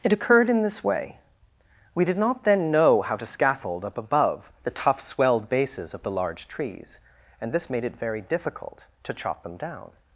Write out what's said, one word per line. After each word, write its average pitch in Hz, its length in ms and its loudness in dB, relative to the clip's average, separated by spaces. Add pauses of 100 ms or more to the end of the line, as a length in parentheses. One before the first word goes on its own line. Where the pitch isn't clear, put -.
It 190 100 4
occurred 233 360 6
in 226 140 2
this 208 200 -4
way. - 340 -2 (760)
We 175 120 2
did 180 120 -2
not 240 260 -2
then 196 280 2
know 151 300 6
how 107 160 -4
to 113 80 -8
scaffold 107 600 -2
up 101 120 -8
above 107 540 0 (120)
the - 80 -2
tough, - 300 0
swelled 120 480 2
bases 127 440 -2
of - 100 -14
the 104 80 -4
large 92 360 -4
trees, 95 520 -10 (400)
and 117 120 -6
this 165 180 -4
made 120 140 -2
it 120 140 -6
very 110 240 -6
difficult - 640 -8 (160)
to - 100 -8
chop - 300 -6
them 87 140 -12
down. 143 340 -12 (240)